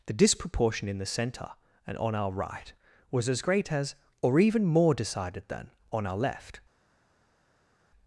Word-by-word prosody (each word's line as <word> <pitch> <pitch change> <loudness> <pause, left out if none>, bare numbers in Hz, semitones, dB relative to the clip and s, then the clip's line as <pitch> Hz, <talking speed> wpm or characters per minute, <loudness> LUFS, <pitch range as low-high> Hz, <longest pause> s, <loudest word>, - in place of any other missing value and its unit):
The - - -4
disproportion 120 - +3
in 100 - -5
the 95 - -6
center 120 +5 -4 0.3
and - - -8
on 115 -1 -2
our 100 -2 -2
right 100 +1 -8 0.4
was 125 0 0
as 125 -3 0
great 185 +1 +1
as, 140 -1 -2 0.3
or 130 +6 +5
even 220 +2 +5
more 165 -2 +5
decided 95 -6 -5
than, - - -10 0.2
on 110 -3 -2
our 95 -1 -4
left." - - -4
120 Hz, 155 wpm, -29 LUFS, 105-165 Hz, 0.4 s, or